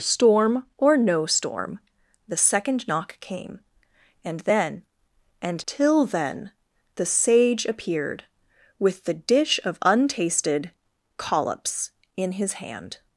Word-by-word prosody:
Storm 225 +2 +4
or 295 +3 +5
no 175 -10 +2
storm, 160 - -1 0.5
the - - -8
second 240 +4 +3
knock - - -4
came - - -12 0.6
and 165 -3 -8
then, 205 -2 0 0.6
and 175 -1 -6
till 290 +1 +3
then, 190 - -5 0.5
the 180 - -3
sage 235 +3 +4
appeared, 175 -9 -5 0.5
with 190 -1 -1
the 170 - -2
dish 250 - +2
of 185 -2 -5
untasted 180 - +1 0.5
"collops" - - -3 0.3
in 185 -1 -3
his 195 0 -3
hand. - - -13
200 Hz, 115 wpm, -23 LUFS, 175-240 Hz, 0.6 s, or